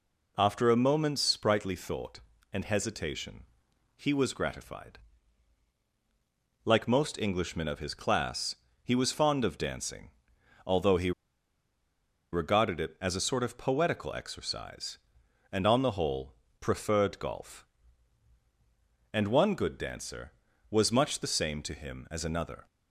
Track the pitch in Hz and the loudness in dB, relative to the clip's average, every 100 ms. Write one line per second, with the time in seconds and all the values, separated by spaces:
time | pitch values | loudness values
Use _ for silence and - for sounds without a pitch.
0 | _ _ _ - 101 - 120 117 131 156 | _ _ _ 2 2 6 4 6 4 4
1 | 151 143 - - 110 107 98 90 - 71 | 0 0 -2 2 2 2 0 -6 -4 -6
2 | 62 - - _ _ 95 - 104 113 - | -6 -14 -20 _ _ -6 0 0 -2 -4
3 | 78 - - 57 - _ _ _ _ _ | -6 -6 -10 -14 -20 _ _ _ _ _
4 | 143 143 127 - 78 - - - - - | -2 0 0 0 -4 -4 -14 -14 -14 -20
5 | - _ _ _ _ _ _ _ _ _ | -20 _ _ _ _ _ _ _ _ _
6 | _ _ _ _ _ _ 113 110 - 123 | _ _ _ _ _ _ 4 4 6 2
7 | 151 - 104 90 87 85 78 73 73 - | 2 -2 -2 0 -2 -2 -4 -4 -8 -6
8 | - 98 64 - - - _ _ - 123 | 0 0 0 -4 -8 -10 _ _ -2 0
9 | 127 - 151 143 110 - 73 64 - 53 | 0 2 2 2 -2 -2 -6 -4 -10 -12
10 | 50 _ _ _ _ _ - 92 98 90 | -18 _ _ _ _ _ 0 2 4 4
11 | 90 87 _ _ _ _ _ _ _ _ | 2 -2 _ _ _ _ _ _ _ _
12 | _ _ _ 87 78 104 110 78 78 - | _ _ _ -4 2 2 2 0 -6 -4
13 | 92 92 - 127 120 - - 135 165 135 | -4 -2 -2 -2 -2 -4 -2 2 0 -2
14 | 76 64 - - - 57 50 - - - | -6 -8 -10 -12 -8 -8 -10 -12 -12 -12
15 | _ _ _ _ _ 95 95 120 131 95 | _ _ _ _ _ 2 4 6 4 0
16 | 78 67 67 _ _ _ - 98 - 104 | 0 -2 -8 _ _ _ -2 -2 2 2
17 | 101 - 65 50 - - _ _ - _ | 2 0 -8 -8 -12 -20 _ _ -20 _
18 | _ _ _ _ _ _ _ _ _ _ | _ _ _ _ _ _ _ _ _ _
19 | _ 107 101 127 202 185 90 67 67 60 | _ -2 2 4 2 0 -4 -4 -10 -8
20 | - 60 - _ _ _ _ 107 101 117 | -12 -12 -14 _ _ _ _ 2 4 2
21 | 147 - 139 - 80 76 76 76 69 64 | 2 -2 -4 -2 -2 -4 -8 -10 -10 -12
22 | 64 80 80 82 78 55 - _ _ | -10 -6 -4 -4 -4 -10 -18 _ _